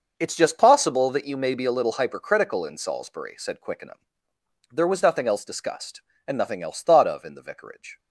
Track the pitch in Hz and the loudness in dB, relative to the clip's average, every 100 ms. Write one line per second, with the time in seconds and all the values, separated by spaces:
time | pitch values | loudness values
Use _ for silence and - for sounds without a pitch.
0 | _ _ 160 - 160 - 226 277 165 127 | _ _ -8 2 2 6 6 8 4 0
1 | 131 135 143 139 131 127 127 123 117 120 | 0 -2 -6 -4 -2 -2 -2 0 -2 -2
2 | 123 98 - 214 202 101 78 78 - 62 | -4 -4 0 0 2 -4 -6 -8 -8 -8
3 | - 80 58 - - - - 87 - - | -10 -14 -14 -12 -12 -10 -10 -10 -12 -20
4 | _ _ _ _ _ _ _ 123 175 190 | _ _ _ _ _ _ _ -2 0 4
5 | 185 160 120 104 - - - - - - | 2 2 -2 -2 -4 -10 -10 -10 -16 -18
6 | _ _ - 135 101 98 80 - - 160 | _ _ -8 -4 -4 -4 -8 -6 6 6
7 | 101 73 80 69 69 - - - - - | 6 -2 -12 -16 -16 -16 -18 -20 -20 -20
8 | _ | _